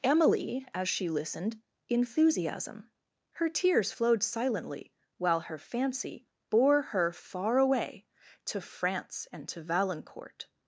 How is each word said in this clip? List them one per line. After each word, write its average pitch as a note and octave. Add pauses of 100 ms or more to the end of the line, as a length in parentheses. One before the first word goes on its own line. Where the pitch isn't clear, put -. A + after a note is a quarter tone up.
Emily, C4
as F#3
she F3
listened, E3 (280)
enthusiasm; A#3+ (440)
her E4
tears E4
flowed A#3
silently, G#3+ (240)
while E3+
her E3
fancy B3 (240)
bore C#4 (120)
her F3
far G3+
away C4 (400)
to -
France -
and D#3+
to E3+
Valancourt. E3+ (220)